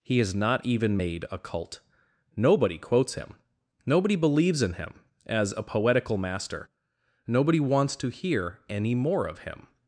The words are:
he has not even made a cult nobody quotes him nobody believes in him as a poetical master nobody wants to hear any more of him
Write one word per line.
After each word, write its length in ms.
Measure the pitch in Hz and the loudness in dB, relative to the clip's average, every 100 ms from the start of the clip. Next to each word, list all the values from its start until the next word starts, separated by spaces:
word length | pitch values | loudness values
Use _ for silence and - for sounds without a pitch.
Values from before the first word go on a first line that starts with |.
he 160 | - 127 | 2 2
has 160 | 101 | 2
not 300 | 98 107 131 | 0 0 0
even 340 | 123 117 110 101 | 0 0 2 2
made 280 | 87 85 - | 0 -4 -8
a 80 | 92 | -10
cult 420 | - 85 82 - _ _ _ _ _ - | -8 -8 -8 -14 _ _ _ _ _ 0
nobody 420 | 123 196 104 82 | 4 4 2 -2
quotes 360 | - 120 135 | 0 2 2
him 200 | - 57 - _ _ _ _ - | -4 -12 -16 _ _ _ _ 0
nobody 300 | 160 202 196 | 2 2 2
believes 460 | 156 147 175 156 | 4 4 4 2
in 120 | 101 | -2
him 300 | 85 - - _ _ - | -2 -10 -14 _ _ -4
as 260 | 110 101 | -2 -2
a 100 | - | -4
poetical 540 | - 110 113 123 - 104 | -4 0 2 2 0 -4
master 520 | 92 92 - 82 - _ _ _ _ _ - | -2 -6 -8 -12 -14 _ _ _ _ _ -2
nobody 340 | 120 143 165 | 2 4 2
wants 360 | 139 139 139 - | 2 2 2 -2
to 120 | 127 | -6
hear 520 | - 185 123 87 - - | -4 -2 -2 -2 -10 -8
any 260 | 104 110 | -2 0
more 320 | 123 139 185 87 | 0 0 0 -2
of 140 | 76 | -6
him 280 | - - - _ | -14 -14 -20 _